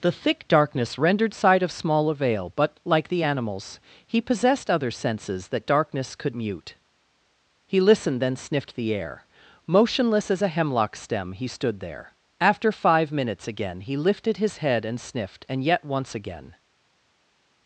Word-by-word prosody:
The 175 - +3
thick 305 - -2
darkness 150 -7 +3
rendered 200 - +3
sight 185 -2 +5
of 180 -3 0
small 155 -1 +1
avail, 120 - -1
but, 150 +1 0
like 160 -2 +2
the 175 -2 0
animals, 120 -10 -3 0.3
he 230 - +1
possessed 250 +3 +1
other 165 -9 +1
senses 105 -5 -5
that - - -5
darkness 140 -5 0
could 145 -5 -5
mute. 110 -5 -8 0.9
He 190 - +2
listened 185 - +5
then 130 0 0
sniffed 140 +1 -5
the 110 -3 -2
air. 100 - -8 0.4
Motionless 210 +3 +3
as 195 0 0
a 200 -4 +1
hemlock 135 -10 0
stem 95 -5 -6
he 125 +7 -7
stood 110 -4 -4
there. 85 -4 -12 0.3
After 210 +4 +4
five 160 -5 +3
minutes 120 - -3
again 100 -5 -7
he 135 +6 -6
lifted 195 +6 0
his 215 -2 -1
head 120 -7 0
and 120 +2 -5
sniffed, 115 -5 -9
and 130 0 -4
yet 170 +1 +2
once 135 -4 -5
again. 95 -8 -12
145 Hz, 165 wpm, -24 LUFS, 115-185 Hz, 0.9 s, sight